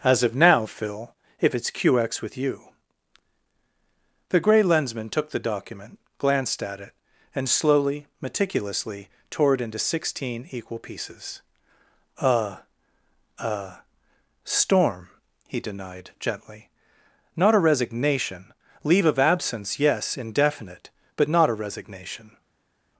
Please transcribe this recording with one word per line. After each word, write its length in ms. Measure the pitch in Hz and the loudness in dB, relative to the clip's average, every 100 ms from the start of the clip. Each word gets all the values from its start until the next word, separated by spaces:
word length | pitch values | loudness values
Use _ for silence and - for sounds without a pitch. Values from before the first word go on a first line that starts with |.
"As 200 | 131 123 | 4 4
of 100 | 120 | 2
now, 320 | 120 175 139 | 6 6 6
Phil, 480 | 110 - 107 104 120 _ _ _ | 0 -6 -8 -6 -12 _ _ _
if 140 | 160 | 0
it's 160 | 120 - | 0 -4
Q 300 | - 170 123 | 0 2 2
X 240 | 113 - | 0 -4
with 120 | 107 | -8
you." 340 | 127 135 101 - _ _ _ _ _ _ _ _ _ _ _ _ _ _ _ _ | -4 -6 -6 -16 _ _ _ _ _ _ _ _ _ _ _ _ _ _ _ _
The 100 | 180 | 2
Gray 240 | 202 220 | 4 4
Lensman 480 | 190 160 135 113 110 | 6 2 2 -6 -4
took 180 | - 147 | -4 -2
the 100 | 123 | -4
document, 600 | 113 104 - 98 110 190 _ _ | -2 -4 -8 -14 -14 -20 _ _
glanced 460 | 139 139 123 - | 0 0 -2 -6
at 160 | 101 98 | -8 -10
it, 140 | 98 _ _ _ _ | -14 _ _ _ _
and 140 | 139 131 | -6 -2
slowly, 580 | - 151 147 139 147 147 _ | 2 4 4 2 -4 -12 _
meticulously, 920 | 131 - 196 120 101 - 110 101 98 _ _ | -10 -4 -2 -2 -4 -6 -6 -10 -12 _ _
tore 240 | - 143 | 0 2
it 80 | 131 | 2
into 160 | 113 107 | -2 -4
sixteen 720 | - 160 - - 131 117 131 | -4 -4 -6 -8 -8 -8 -8
equal 300 | 123 - 117 | -12 -8 -12
pieces. 640 | - 101 - - - - _ _ _ _ _ _ _ - | -10 -12 -12 -14 -16 -16 _ _ _ _ _ _ _ -2
"Uh, 400 | 139 120 104 95 _ _ _ _ _ _ _ - | 0 2 0 -8 _ _ _ _ _ _ _ -8
uh, 440 | 117 104 95 - _ _ _ _ _ _ | -6 -6 -8 -16 _ _ _ _ _ _
Storm," 680 | - - - 190 147 92 90 _ _ _ | -6 -2 2 4 4 0 -14 _ _ _
he 140 | _ 123 | _ -6
denied, 520 | 110 98 95 92 90 _ | -6 -8 -10 -12 -16 _
gently. 520 | 127 101 - 107 _ _ _ _ _ _ _ | -6 -6 -12 -20 _ _ _ _ _ _ _
"Not 200 | - 196 | 2 4
a 40 | 220 | 6
resignation. 960 | 160 139 117 117 143 139 - 90 95 _ _ _ | 4 2 0 0 0 0 -4 -10 -16 _ _ _
Leave 220 | 143 190 | 2 4
of 140 | 165 135 | 4 4
absence, 600 | 143 175 - 113 101 - | 4 2 -2 -8 -8 0
yes, 380 | 143 110 - - | 2 2 -4 -8
indefinite, 720 | 113 113 147 - 95 87 - _ _ | -2 2 2 0 -14 -16 -20 _ _
but 140 | - 147 | -2 2
not 220 | 165 156 | 4 4
a 40 | |
resignation." 840 | 107 104 104 98 95 87 - 110 _ _ _ _ _ _ | 2 -6 -8 -12 -14 -12 -14 -16 _ _ _ _ _ _